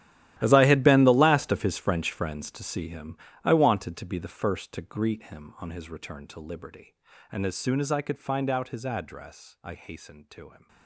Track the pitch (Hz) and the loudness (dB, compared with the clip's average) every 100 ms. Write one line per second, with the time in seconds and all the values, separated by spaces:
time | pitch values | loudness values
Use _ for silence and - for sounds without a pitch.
0 | _ _ _ _ 113 135 139 143 135 135 | _ _ _ _ 6 8 8 6 6 8
1 | 131 123 156 143 - 98 101 - - 85 | 8 8 6 4 0 -2 -2 -2 -2 -2
2 | 80 - 80 76 73 - - 101 80 82 | -4 -6 -6 -6 -12 -14 -10 -8 -8 -10
3 | 76 87 - _ - 165 139 101 - 87 | -14 -16 -20 _ 0 4 4 2 -4 -10
4 | 90 92 85 - 107 90 - - 82 104 | -8 -8 -8 -4 -2 -2 -8 -14 -10 -4
5 | 113 110 - 78 76 - 87 87 80 80 | -2 -4 -10 -16 -18 -14 -10 -10 -12 -14
6 | - 76 71 - 78 82 - - - _ | -12 -14 -14 -16 -12 -12 -14 -18 -20 _
7 | _ - _ 110 98 - 131 135 139 147 | _ -20 _ -6 -6 -4 -2 -2 -2 -4
8 | 147 127 - 135 135 131 127 117 131 110 | -4 -8 -6 -4 -2 -4 -6 -10 -6 -8
9 | 76 67 73 - - _ 87 87 - 82 | -8 -16 -18 -20 -20 _ -16 -16 -14 -16
10 | - 76 73 - 71 - _ _ | -16 -20 _ -20 -20 -20 _ _